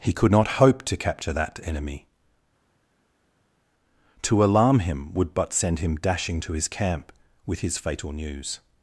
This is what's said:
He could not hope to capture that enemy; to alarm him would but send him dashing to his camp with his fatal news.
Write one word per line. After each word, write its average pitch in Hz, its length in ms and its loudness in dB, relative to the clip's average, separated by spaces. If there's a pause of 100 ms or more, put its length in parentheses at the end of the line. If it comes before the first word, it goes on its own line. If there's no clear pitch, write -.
He 101 120 0
could 107 200 4
not 107 280 4
hope 127 240 6
to - 120 -4
capture - 380 -6
that 78 320 -4
enemy; 73 420 -8 (2250)
to 104 200 2
alarm 110 380 6
him 80 320 -4
would - 220 -2
but - 180 -2
send 85 280 -2
him 80 180 -2
dashing 90 420 -2
to 82 140 -8
his 78 160 -4
camp 90 420 -4 (340)
with 87 140 -6
his - 180 -6
fatal 76 360 -8
news. 76 480 -10 (220)